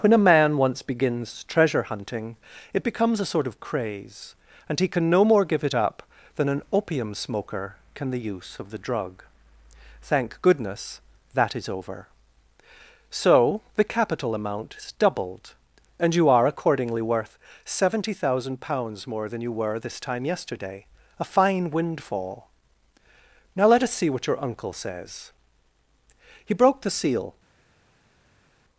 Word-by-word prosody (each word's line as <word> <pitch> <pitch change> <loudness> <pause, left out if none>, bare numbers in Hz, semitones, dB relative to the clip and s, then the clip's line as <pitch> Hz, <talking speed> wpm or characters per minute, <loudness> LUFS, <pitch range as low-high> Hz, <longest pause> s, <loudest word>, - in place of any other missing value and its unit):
When 215 +1 +7
a 205 -5 +7
man 155 -3 +7
once 130 -2 +2
begins 120 -3 -3
treasure 160 -2 +4
hunting 110 +1 -8 0.4
it 195 - 0
becomes 230 -1 +1
a 200 - -1
sort 160 -5 0
of 125 -5 -8
craze, 110 -9 -7 0.3
and 150 - -2
he 185 - +3
can 170 -2 0
no 185 +3 +7
more 210 -2 +6
give 155 -3 -1
it 145 -2 0
up - - 0 0.4
than 145 -2 +1
an 140 +1 -2
opium 150 - -1
smoker 100 -1 -6 0.2
can 140 -3 -6
the 125 -1 -3
use 100 -6 -9
of 100 - -12
the 110 - -9
drug. 95 -7 -5 0.8
Thank 120 - -1
goodness, 120 - +1 0.3
that - - +2
is - - -6
over; 95 -1 -9 1.0
so 205 - +5
the 210 - +5
capital 165 - -1
amount 105 0 -6
is - - -11
doubled, 90 0 0 0.5
and 170 0 +2
you 170 -3 +5
are 120 -2 +7
accordingly 125 -5 0
worth 110 -2 -2 0.3
seventy 210 +3 0
thousand 130 -5 -2
pounds 115 -10 -5
more 110 -3 -6
than 115 +1 -8
you 120 0 -4
were 110 -1 -3
this 120 +1 -8
time 125 -1 -5
yesterday 105 - -6 0.3
a - - -3
fine 190 -2 +3
windfall! 160 - -5 1.0
Now 195 +2 +5
let 240 +3 +7
us 240 - 0
see 180 -9 +1
what 130 -5 -3
your - - -1
uncle - - -6
says." - - -10 1.1
He 210 - 0
broke 265 +4 +5
the - - -3
seal. - - 0
130 Hz, 150 wpm, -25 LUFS, 110-175 Hz, 1.1 s, When